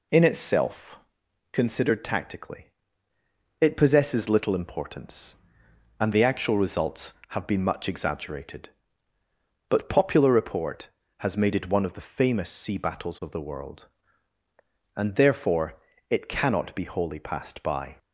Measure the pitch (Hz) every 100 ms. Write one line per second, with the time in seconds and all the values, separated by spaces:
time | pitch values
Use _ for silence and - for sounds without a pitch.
0 | _ 160 170 107 - 85 64 - - -
1 | _ _ _ _ _ - 120 - 120 110
2 | - 101 - - - - - _ _ _
3 | _ _ _ _ _ _ 156 156 147 147
4 | 139 117 107 107 - 95 85 - 71 -
5 | 62 - - - _ _ _ _ _ _
6 | 107 104 120 127 - 104 95 - 80 -
7 | - _ - 104 95 98 95 - - 87
8 | - 76 - 73 - 71 - _ _ _
9 | _ _ _ _ _ _ _ - - -
10 | 143 160 139 120 - 92 80 64 - _
11 | _ _ 101 104 104 95 90 101 95 -
12 | - - 127 113 85 - - 95 85 -
13 | 87 82 82 82 73 69 71 73 - _
14 | _ _ _ _ _ _ _ _ _ -
15 | 104 98 139 - 104 82 78 - _ _
16 | _ 117 - - 143 95 - - 85 -
17 | 85 76 - 78 - - 82 71 69 -
18 | _